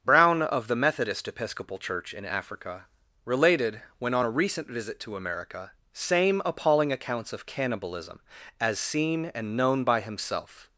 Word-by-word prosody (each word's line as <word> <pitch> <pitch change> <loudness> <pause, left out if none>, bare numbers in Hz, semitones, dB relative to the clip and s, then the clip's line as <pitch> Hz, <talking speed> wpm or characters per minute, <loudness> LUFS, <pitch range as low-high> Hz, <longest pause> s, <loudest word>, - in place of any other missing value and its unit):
Brown, 170 0 +8
of 130 -6 0
the 120 - +1
Methodist 145 +5 +1
Episcopal - - -7
Church - - -5
in - - -11
Africa, - - -7 0.4
related, 125 -4 +3 0.2
when 125 0 -1
on 125 0 +3
a 115 - 0
recent 165 - 0
visit 115 -2 -7
to 105 -3 -8
America, 95 -1 -8 0.2
same 190 +2 +3
appalling 150 -4 +3
accounts 120 -3 -5
of - - -9
cannibalism, 100 -10 -5 0.4
as 115 -3 +1
seen 160 +1 0
and 110 -1 -5
known 130 +1 +3
by 120 -2 +4
himself. 105 -1 -6
125 Hz, 150 wpm, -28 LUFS, 115-160 Hz, 0.4 s, Brown